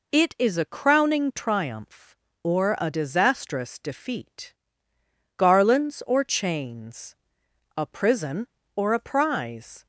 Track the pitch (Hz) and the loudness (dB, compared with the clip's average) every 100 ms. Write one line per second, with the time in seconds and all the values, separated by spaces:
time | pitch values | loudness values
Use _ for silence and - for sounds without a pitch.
0 | _ 294 320 - 240 170 156 - 277 302 | _ 2 2 2 0 0 -4 0 4 4
1 | 302 302 285 - - 208 147 110 107 - | 4 2 -2 -4 -2 -2 -2 -6 -12 -20
2 | - _ _ _ 170 180 196 - 160 156 | -20 _ _ _ -2 0 0 0 -2 -4
3 | 143 160 220 269 - 135 120 - - - | -2 2 2 2 -6 -6 -6 -8 -10 -8
4 | - 226 - - - _ _ _ _ _ | -8 -8 -10 -18 -18 _ _ _ _ _
5 | _ _ _ - 185 190 202 269 294 - | _ _ _ 2 6 6 6 4 0 -8
6 | - 254 269 - 190 160 127 117 110 - | -2 -2 0 -2 -2 -4 -6 -10 -14 -14
7 | - _ _ _ _ _ _ - 156 - | -18 _ _ _ _ _ _ -6 -6 0
8 | 202 240 147 156 240 _ _ - 202 226 | 0 0 -2 -6 -8 _ _ -4 -2 -2
9 | - 269 311 226 120 117 - - | 0 0 0 -2 -6 -10 -16 -20